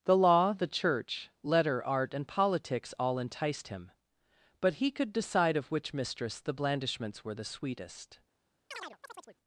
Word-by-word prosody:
The 185 0 +7
law, 180 +1 +7
the 185 -4 -2
church, - - -1
letter, 150 -5 +3
art, 135 -1 0
and 140 0 -5
politics 175 -11 0
all 125 0 0
enticed 140 +4 -4
him; 95 -3 -12 0.7
but 185 -3 +3
he 275 +1 +1
could 270 -5 -3
decide 180 -7 +2
of 145 -1 -4
which 155 -1 -3
mistress 120 -4 -5
the 150 - -3
blandishments 130 -6 -3
were 110 -1 -7
the 110 - -9
sweetest. 125 +4 -9
145 Hz, 145 wpm, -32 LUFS, 125-180 Hz, 0.7 s, The